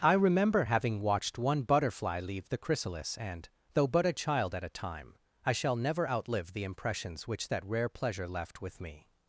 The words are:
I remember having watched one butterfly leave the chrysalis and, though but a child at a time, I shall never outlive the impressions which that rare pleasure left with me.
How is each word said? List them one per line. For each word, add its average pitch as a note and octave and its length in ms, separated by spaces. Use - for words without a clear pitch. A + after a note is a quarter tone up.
I D#3+ 100
remember G3 500
having A2+ 400
watched G2+ 360
one C3+ 260
butterfly G#2+ 580
leave F#2+ 260
the - 80
chrysalis - 640
and, F2+ 320
though C#3+ 120
but E3+ 200
a F3 80
child A2 420
at F2 80
a E2+ 60
time, D#2 480
I C3 80
shall B2 240
never D3+ 320
outlive G#2+ 460
the G#2 100
impressions F#2+ 640
which - 220
that F#2+ 160
rare A2+ 240
pleasure F#2+ 360
left F2 360
with F#2 180
me. D#2 300